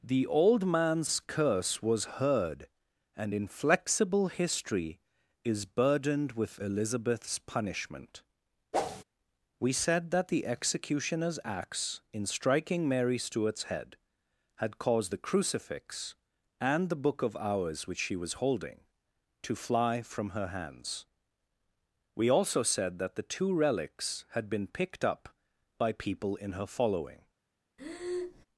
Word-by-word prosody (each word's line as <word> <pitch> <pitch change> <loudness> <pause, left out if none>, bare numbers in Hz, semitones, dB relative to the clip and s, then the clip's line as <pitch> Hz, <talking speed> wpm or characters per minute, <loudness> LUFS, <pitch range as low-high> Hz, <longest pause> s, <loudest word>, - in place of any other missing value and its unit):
The 130 +1 +2
old 210 +7 +6
man's 165 -3 +3
curse 125 - +1
was 110 -2 +1
heard, 140 +2 +1 0.5
and 105 0 -3
inflexible 180 - +3
history 95 - -1 0.4
is 105 -4 -1
burdened 145 +6 +2
with 110 -3 -4
Elizabeth's 110 +3 -1
punishment. - - -6 1.4
We 125 - +3
said 170 +5 +2
that 180 +1 +3
the - - 0
executioner's 160 +5 0
axe, 100 -6 -3
in 105 -2 -5
striking 155 - +2
Mary 125 -1 +3
Stuart's 110 -2 -2
head, - - -6 0.6
had - - -3
caused 115 -6 +1
the - - -4
crucifix 190 -1 -2 0.4
and 175 +5 +2
the 165 -6 -3
book 145 -1 +2
of 120 -4 0
Hours 95 -7 -2
which 90 - -7
she - - 0
was 85 +2 -5
holding 130 -4 -1 0.6
to - - -2
fly 120 0 +1
from 110 -3 -6
her 100 -1 -3
hands. 80 -10 -7 1.1
We 115 +3 +4
also 195 -6 +5
said 90 -5 +2
that 95 0 -5
the - - -6
two 190 +1 0
relics 150 -4 0
had 115 -3 -3
been 105 -2 -2
picked 185 - -3
up - - -1 0.5
by 115 -1 +2
people 100 -1 -4
in 100 -1 -8
her 100 +2 -5
following. - - -1
120 Hz, 125 wpm, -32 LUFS, 100-155 Hz, 1.4 s, old